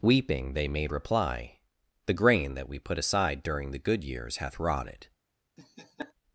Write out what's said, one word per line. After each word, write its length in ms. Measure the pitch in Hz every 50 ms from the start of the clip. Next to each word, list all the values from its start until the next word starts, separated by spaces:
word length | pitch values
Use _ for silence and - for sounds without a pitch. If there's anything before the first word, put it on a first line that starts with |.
| -
Weeping, 520 | 113 127 135 127 - 76 65 65 67 67
they 120 | 76 73
made 260 | 69 71 76 76 73
reply: 680 | 73 73 - - 110 113 95 69 62 60 58 - - _ _ _ _ _ _ _ _ _ _
"The 80 | -
grain 420 | 95 87 104 120 120 90 71 69 67
that 120 | 67 67
we 120 | 65 71 67
put 200 | _ - 90 80
aside 420 | - - - 101 95 78 71 67
during 300 | - 82 76 73 69 69
the 80 | 67 67
good 240 | - - 113 104 76
years 340 | 67 64 60 58 58 -
hath 220 | - 73 69 - -
rotted." 480 | 82 85 73 67 62 - - - - _ _ _ _ _ _ _ _ _ _ - - _ _ - - _ _ - 285 - _ _ _ _